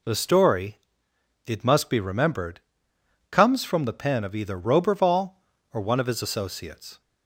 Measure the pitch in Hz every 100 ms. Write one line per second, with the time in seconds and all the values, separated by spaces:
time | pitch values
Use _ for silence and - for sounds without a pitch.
0 | - 107 - 180 185 95 98 - _ _
1 | _ _ _ _ - 110 117 151 - 123
2 | 98 98 160 131 85 87 _ _ _ _
3 | _ _ _ - 220 262 - 170 127 -
4 | 143 127 98 107 104 92 95 151 185 196
5 | 185 180 190 _ _ _ _ 113 101 123
6 | 127 117 104 - 95 - 82 - - -
7 | _ _